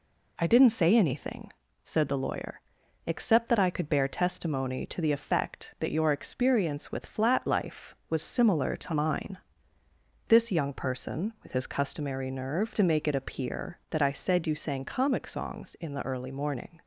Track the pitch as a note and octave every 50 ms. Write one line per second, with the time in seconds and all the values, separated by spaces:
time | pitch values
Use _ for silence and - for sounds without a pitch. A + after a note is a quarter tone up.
0 | _ _ _ _ _ _ _ - E3+ D#3+ - B3+ C4+ A#3 - - F3 E3+ G#3+ A#3+
1 | F#3 C#3+ - - - - - - - - - _ _ _ _ _ _ - - D#3+
2 | D3+ C#3+ C#3+ C3+ C3+ C#3 - - - - - - _ _ _ _ _ _ _ _
3 | _ - D#3+ - - - A3 A#3 A3+ - B3 A3 F#3+ F3+ F3+ - D#3+ - D3+ C#3+
4 | C3+ C#3 - - F3+ F3+ - - - E3 D3 C3 C3+ C3 B2+ B2+ C3 - - -
5 | D#3+ D3+ C#3+ C#3+ - - F3+ - - - - _ - - - _ D#3+ F3 - D#3
6 | D#3+ D#3 C#3+ - - - - - B3 C4 C4 A3+ F#3 D#3 C#3+ C#3+ - - - -
7 | - - - - G#3+ A#3 C4 - - D3+ A#2+ F2 - - - - - - - _
8 | _ _ D#3+ D3+ - - - - A#3+ A3 F3+ D3+ C3 B2+ B2+ - - - D#3+ D3+
9 | D3+ D#3+ D3 - - - F#3 - _ _ _ _ _ _ _ _ _ _ _ _
10 | _ _ _ _ _ _ A3+ A#3 A3 - F#3+ D#3+ C#3 C#3 C#3 - - C3 B2+ -
11 | - - A#2 C#3 F#3 A3+ - _ - - - B2+ - - - - C#3+ - - -
12 | D3 C#3+ C3+ C3+ C3 C3 C3 C3 C3 C3+ C#3+ F3 A3 A3+ - - F#3+ F3 D#3+ D#3
13 | - D3+ C#3 C3+ - - - - C3 B2 - - - - E3+ _ _ _ - D#3
14 | D3 C#3 C#3 - - - F3+ F3 E3 E3+ D3+ - - D#3 C#3 C3+ C3+ - - -
15 | C4 D4 B3 D#3+ - - - C3+ C#3 C2+ - - F#3+ - - - E3 D3+ C#3+ C#3
16 | - - C3 B2+ B2+ C3 C3+ C#3 D3 D3 C#3+ B2 - - - - _